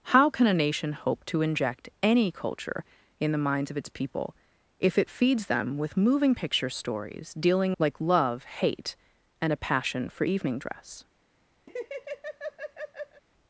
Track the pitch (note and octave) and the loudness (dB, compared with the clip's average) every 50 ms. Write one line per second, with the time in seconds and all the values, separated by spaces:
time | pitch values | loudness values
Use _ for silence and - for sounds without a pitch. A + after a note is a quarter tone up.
0 | _ - - B3+ C#4+ D4+ - - B3 A3 F#3+ E3 D3 D3 D3 - - D3+ D3 - | _ 6 6 6 6 6 4 4 4 4 6 4 2 2 0 -2 -4 -6 -6 -2
1 | - B2+ C3+ - - - - D#3 D#3 D#3 D#3 D3+ C#3 B2 B2 _ - - _ _ | -2 -2 -2 -2 -4 -4 0 0 2 0 2 0 0 -2 -2 _ -14 -20 _ _
2 | - G#3+ A#3 B3 A3 F3+ - - - - - - - - - - - _ - _ | 2 4 4 4 2 2 -2 -4 -6 -6 -6 -6 -8 -6 -6 -6 -8 _ -20 _
3 | _ _ _ _ D#3 D3+ D#3 D3+ D3 C#3+ C#3 C#3 C#3 - D3 D3 - - _ - | _ _ _ _ -2 0 0 0 0 0 0 0 -2 -4 -6 -8 -8 -8 _ -6
4 | C3+ - _ - - - - _ _ _ _ _ _ _ _ _ - F#3 - G#3 | -6 -6 _ -6 -6 -6 -10 _ _ _ _ _ _ _ _ _ 0 2 4 2
5 | - - - - B3 B3+ C4+ A3+ G3+ - A#2+ A#2+ G#2+ B2 C#3 C#3+ D3+ D#3 - F#3+ | 0 0 0 2 2 2 2 0 0 0 -2 0 0 -2 -2 -4 -4 -2 0 2
6 | G3 A#3 C4+ C#4+ C#4+ C4+ B3 - - D3 - - - C3 - - - B2 A2+ G#2 | 4 4 4 4 4 2 2 2 -2 -4 -2 -2 -2 -4 -6 -6 -6 -4 -4 -4
7 | G#2 F#2 - - - - - D#3+ D#3 F3 F3+ F#3+ F#3+ F#3+ F#3 - D#3+ D3 - - | -6 -8 -10 -12 -14 -12 -10 0 2 2 4 4 2 0 0 2 0 0 0 -2
8 | D#3+ E3 F3+ E3+ C#3+ B2 A#2+ B2 - - - - - D#3 - - - - - _ | 0 2 4 4 4 2 -2 -4 -8 -14 -6 -2 -2 -2 -2 -4 -10 -12 -12 _
9 | _ _ _ _ _ _ _ _ E3 D#3+ D3+ - - - D3 C3 - - - B2+ | _ _ _ _ _ _ _ _ 0 0 0 -2 0 0 0 0 0 -2 -4 -4
10 | B2+ - - - D#3+ F3 F#3+ F#3+ - C#3 B2 C3+ - - - - - - - - | -6 -6 -4 -2 -2 0 0 -2 -2 -4 -4 -4 -6 -10 -12 -12 -14 -20 -20 -20
11 | - _ _ _ _ _ _ _ _ _ _ _ _ - - B4+ A4+ _ C#5 C5+ | -20 _ _ _ _ _ _ _ _ _ _ _ _ -12 -12 -12 -10 _ -12 -14
12 | - C#5+ C#5 - - D5 - _ C#5+ D5+ _ - C#5 - _ - D5+ C#5+ _ C#5 | -12 -12 -14 -12 -12 -14 -14 _ -12 -12 _ -12 -16 -16 _ -14 -14 -14 _ -14
13 | D5 _ _ - _ _ _ _ _ | -14 _ _ -20 _ _ _ _ _